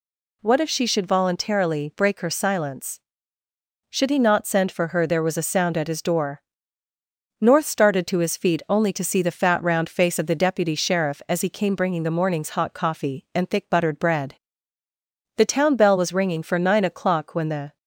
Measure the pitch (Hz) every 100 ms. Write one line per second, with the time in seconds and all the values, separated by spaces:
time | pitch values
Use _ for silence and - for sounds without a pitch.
0 | _ _ _ _ 214 269 311 - 233 220
1 | 185 190 185 175 - 202 175 151 147 -
2 | 202 196 170 - 196 190 147 131 - -
3 | _ _ _ _ _ _ _ _ _ -
4 | 269 285 226 208 - 196 190 - 165 180
5 | 160 165 160 156 160 190 175 165 156 160
6 | - 165 143 143 _ _ _ _ _ _
7 | _ _ _ _ 220 294 302 - 208 185
8 | 175 180 170 - 185 160 - 208 214 -
9 | 175 196 175 - 185 175 170 165 165 -
10 | 175 - 160 160 185 - 165 156 - 180
11 | 151 143 - 175 185 - 202 196 185 175
12 | 160 165 185 165 151 - 160 - 165 160
13 | 143 135 _ 180 180 208 _ 170 165 147
14 | 170 160 135 - _ _ _ _ _ _
15 | _ _ _ - 214 262 302 240 208 190
16 | 170 180 190 160 - 175 180 214 185 -
17 | 202 165 - 170 156 151 143 _